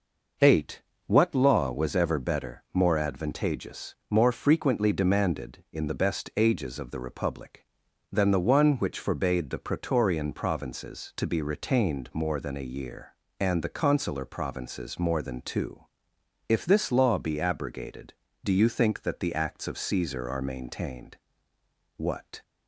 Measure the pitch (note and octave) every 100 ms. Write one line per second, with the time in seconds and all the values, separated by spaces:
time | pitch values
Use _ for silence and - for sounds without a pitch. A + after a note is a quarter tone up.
0 | _ _ _ _ C#3+ F2+ - - _ _
1 | - A2 - C3 C3+ G#2+ C2+ B1+ D#2 F#2
2 | E2 D#2 C2 D2+ C2 - _ F#2 F2+ D#2
3 | D2+ C2 D2+ - F#2+ D2+ - - - -
4 | _ G#2 A#2+ A#2+ C#3+ D#3+ C#3+ G#2+ G#2 F#2
5 | F#2 G2+ G2 D#2+ B1 - _ D#2+ D2+ C#2+
6 | G2 - - - A2+ G#2 C2+ C2 B1+ C2
7 | B1 - D#2+ C2 A#1 - _ _ _ _
8 | _ G2 G2+ G2 F#2 C#3 D3+ C3 F#2 -
9 | - D2+ F#2 F2+ D2 - - F#2 - B2+
10 | G#2+ E2 D2 - F#2+ D2+ C#2 - A#1 A1
11 | - - E2+ E2 D2 D2+ - C3 F#2+ C#2
12 | B1 D#2+ D#2+ D2 C#2+ C#2 C2 C2 B1+ A#1
13 | - _ _ _ F#2+ F2 - - D3 C#3+
14 | - C#2 C2+ - C#2+ B1+ B1+ - A#1+ -
15 | E2+ E2 C#2 B1+ - G#2+ C2 - - _
16 | _ _ _ _ - A2+ - G#3 - B2+
17 | C3 F#2 D#2+ D2 F2 D2 C2 - A#1 A#1
18 | A1+ _ _ _ G2+ F#2+ A2+ - A2+ G#2
19 | F2+ - F2+ D2+ D#2 _ - C#2 - G2
20 | E2 C2 B1 C2+ C2+ C2 B1 - D#2+ B1
21 | A1 - _ _ _ _ _ _ _ -
22 | E2 - _ - _ _